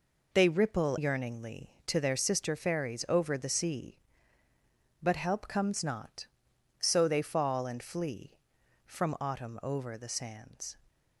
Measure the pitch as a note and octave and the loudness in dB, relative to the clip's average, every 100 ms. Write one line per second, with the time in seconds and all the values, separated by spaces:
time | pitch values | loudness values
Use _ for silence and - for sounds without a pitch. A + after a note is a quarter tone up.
0 | _ _ _ F#3+ F3+ D#3+ G#3+ F#3 D3+ C3+ | _ _ _ 6 6 6 2 4 2 2
1 | D3 C3+ A#2+ A#2 A2+ G2 - _ - E3+ | 0 0 -2 -6 -10 -10 -14 _ 0 2
2 | C#3 C3 - - - D3+ F3+ D#3+ C3 A#2+ | 2 2 2 0 0 -2 0 0 -2 -6
3 | - F3 D#3 C#3 C3+ - E3+ C3 - - | 2 2 2 -2 0 0 0 -2 -8 -18
4 | _ _ _ _ _ _ _ _ _ _ | _ _ _ _ _ _ _ _ _ _
5 | E3+ D#3+ E3+ G#3 - G3+ G3 G3+ D#3 A2+ | 0 0 0 -2 0 0 0 0 -2 -4
6 | G#2+ - - _ _ _ _ _ - F3 | -8 -16 -16 _ _ _ _ _ 2 4
7 | E3 D3+ D3 E3 C#3+ C3 B2+ A#2+ - E3+ | 4 4 2 0 2 0 -2 -6 -6 -4
8 | E3+ G2 - _ _ _ _ _ _ - | -4 -6 -14 _ _ _ _ _ _ -2
9 | E3 - C#3 C3 A#2+ A2+ C3 C#3+ B2+ A2+ | -2 0 -4 -4 -8 -8 -4 -4 -6 -10
10 | A#2+ - A#2+ A2 A2+ - - - _ _ | -8 -8 -8 -12 -18 -14 -14 -14 _ _
11 | _ _ | _ _